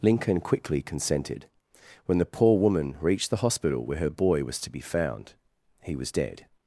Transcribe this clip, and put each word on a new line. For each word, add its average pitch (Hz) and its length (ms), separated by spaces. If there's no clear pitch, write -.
Lincoln 107 380
quickly - 400
consented. 71 640
When 90 100
the 87 80
poor 113 320
woman 85 420
reached 85 300
the 113 140
hospital 71 420
where 69 140
her 80 120
boy 80 340
was 64 180
to - 80
be - 100
found, 65 540
he 85 100
was 65 160
dead. 53 380